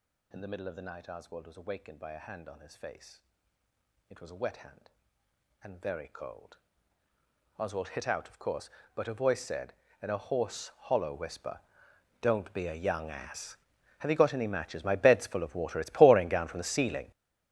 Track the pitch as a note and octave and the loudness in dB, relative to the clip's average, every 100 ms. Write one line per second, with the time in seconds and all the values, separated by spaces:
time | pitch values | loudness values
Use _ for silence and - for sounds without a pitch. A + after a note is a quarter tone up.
0 | _ _ _ F#2+ G2 G2+ F#2+ E2+ F#2 F2 | _ _ _ -14 -10 -8 -8 -10 -12 -12
1 | F2+ F2 - E2+ E2 D#2+ F2 G2 - D#2 | -12 -14 -10 -14 -12 -14 -10 -10 -10 -14
2 | D#2+ D#2 - F#2+ D#2 C#2+ D2+ - D#2 - | -12 -12 -12 -14 -14 -18 -20 -14 -14 -14
3 | - - _ _ _ _ _ _ _ _ | -20 -20 _ _ _ _ _ _ _ _
4 | _ G2 E2 F2+ A2+ - - C#2 - _ | _ -20 -18 -8 -8 -8 -20 -20 -20 _
5 | _ _ _ _ _ _ G2+ F2+ G2 E2+ | _ _ _ _ _ _ -18 -8 -6 -6
6 | C#2+ - C2 G1+ - - _ _ _ _ | -10 -12 -14 -14 -20 -20 _ _ _ _
7 | _ _ _ _ _ - G#2+ G2+ F#2 - | _ _ _ _ _ -8 -4 -4 -4 -4
8 | C3 F2+ - - A2+ D#2 - - - - | -2 -4 -4 -8 -4 -4 -8 -20 -12 -8
9 | A2 A2 C3 B2 - C#2+ B1+ - _ _ | -8 0 2 2 -2 -8 -8 -18 _ _
10 | G2+ G#2 - C3 G#2 - - - - B2 | -4 -4 -2 -2 -2 -6 -14 -18 0 0
11 | D#2 C#2+ E2 - - - _ _ - _ | 0 -6 -8 -8 -10 -12 _ _ -20 _
12 | _ _ A#2+ A2 F2 G2 F2 D#2+ F#2+ E2 | _ _ 0 2 -2 -6 -6 -2 -2 -2
13 | D#2 C#2 B1 - - - _ _ _ _ | -4 -10 -12 -14 -14 -18 _ _ _ _
14 | D3 D#3 D3 C3+ A2 F#2+ D#2+ E2 F#2 G2 | -2 6 6 6 -2 -4 -6 -6 0 8
15 | C3 A2 - F#2+ E2 F2+ D#2 E2 D#2 - | 8 8 4 -4 -4 -4 -4 -4 -6 10
16 | D3 G#2 E2+ F2+ E2 F2 F2 - B2 C#2+ | 12 12 6 0 -2 -6 -4 -2 -2 -4
17 | B1 _ _ _ _ | -10 _ _ _ _